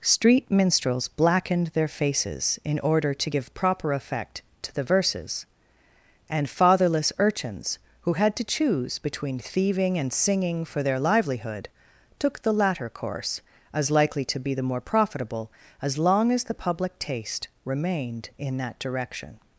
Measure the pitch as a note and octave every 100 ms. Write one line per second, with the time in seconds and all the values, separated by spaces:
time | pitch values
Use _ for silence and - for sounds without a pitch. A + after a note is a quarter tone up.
0 | - - A#3 B3+ - G3 F#3+ - - B2
1 | - - E3 F3+ - F3 E3+ D#3+ D#3 -
2 | C#3+ C#3 G2+ C#2 - - D3+ D3+ D3+ D#3+
3 | D3 C3+ D#3 C#3 B2 - F#3 F#3 D#3 C#3
4 | - B2+ G2 - _ _ - - C3 F#3+
5 | F3+ F#2+ D#2+ - - _ _ _ _ _
6 | _ _ _ D#3 C#3+ - F3+ F#3 F3+ D#3+
7 | D3+ - G#3+ - A#2+ F#2+ - - _ _
8 | - C#3 G#3+ G#3 A3+ - D4+ D3+ B2 -
9 | D3 - C#3 B2+ - F#3+ F#3+ F#3 F#3 F3+
10 | C3+ - - G3 F3+ E3+ D#3+ D3 C#3 C3
11 | D3 A3 E3+ B2 A2 G#2 - _ _ _
12 | _ _ C#4+ - A3 G#3+ G3+ F3+ A#2 -
13 | - F2+ - - _ _ _ D3+ C#3 D3+
14 | D3+ D3 C3 C3+ C3 C3 C3 B2 - A3
15 | G#3+ C#3 A#2 A2+ A2 _ - _ C#3+ C3+
16 | E3+ G3 A#3 B3 - - F3+ E3 F3+ _
17 | - B2 G#2 - - _ C3 C#3 F3 E3+
18 | B2 A#2 - - C#3 C3 B2 - C3 B2+
19 | B2 - - A2+ _